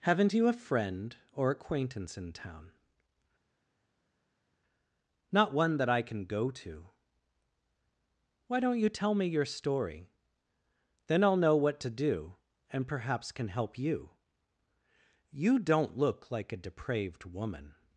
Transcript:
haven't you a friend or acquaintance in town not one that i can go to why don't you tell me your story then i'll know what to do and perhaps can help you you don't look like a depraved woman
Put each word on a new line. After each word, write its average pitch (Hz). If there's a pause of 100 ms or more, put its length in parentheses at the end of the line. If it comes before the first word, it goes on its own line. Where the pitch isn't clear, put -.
haven't 185
you 226
a 240
friend 110 (160)
or 135
acquaintance 131
in 87
town 80 (2500)
not 196
one 160
that 131
i 120
can 110
go 107
to 85 (1600)
why 247
don't 247
you 214
tell 214
me 196
your 156
story 98 (1000)
then 190
i'll 190
know 160
what 143
to 127
do 110 (320)
and 131
perhaps 127
can 113
help 107
you 131 (1160)
you 208
don't 156
look 135
like 113
a 92
depraved 98
woman 87 (200)